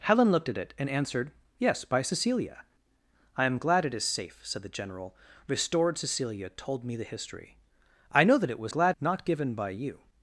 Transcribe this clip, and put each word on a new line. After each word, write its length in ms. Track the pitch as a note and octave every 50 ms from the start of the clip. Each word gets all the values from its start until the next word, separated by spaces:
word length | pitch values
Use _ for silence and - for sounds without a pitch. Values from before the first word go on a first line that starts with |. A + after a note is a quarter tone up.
Helen 300 | - - G#3+ A#3+ B3 G#3+
looked 180 | F3+ D#3+ - -
at 80 | G2+
it, 160 | G2 F2 - -
and 120 | - C#3 C#3
answered, 420 | C3+ C#3 C#3+ - - B2 B2+ D3 _ _ _ _ _
"Yes, 280 | _ A#3+ A#3+ - - -
by 160 | _ B2 C3
Cecilia." 640 | C3+ - F#3 - - A#3 B3+ A#3 A2+ D#2 - - - _ _ _ _ _ _ _ _ _ _ _ _ _ _
"I 80 | - C3
am 120 | B2+ B2+
glad 280 | A#2+ - D#3 F3 F#3 E3
it 80 | C#3+ B2
is 100 | G#2+ -
safe," 380 | - - - F#2+ E2 - - -
said 180 | - - G#2
the 60 | G2
general, 480 | G2 - - G2+ G2 F#2+ F#2 F#2 F#2+ _ _ - - - - -
"restored 500 | - C#3 B2+ - - - E3 E3 E3+ D#3+
Cecilia 520 | - - C3+ - - C3+ A#2 G#2+ G2 F#2+ F#2+
told 340 | _ - - - C3+ B2 A#2+
me 120 | B2 A#2
the 80 | A2+ G#2+
history. 540 | - A#2 A2 - - - F2 - - _ _ _ _ _ _ _ _ _ _ _ _
I 140 | - C#3 D#3
know 120 | G#3 C4+
that 120 | C#4 G3 B2+
it 100 | A2+ A2
was 140 | A2 G#2+
glad, 280 | - D3+ E3+ F#3 F3 _
not 260 | C#3 D#3+ F#3 F#3 -
given 280 | - E3 D3 D3 B2+ A2+
by 160 | G#2+ G#2 G2
you." 340 | F#2+ G#2 C#3 C3+ E2+ - _ _ _ _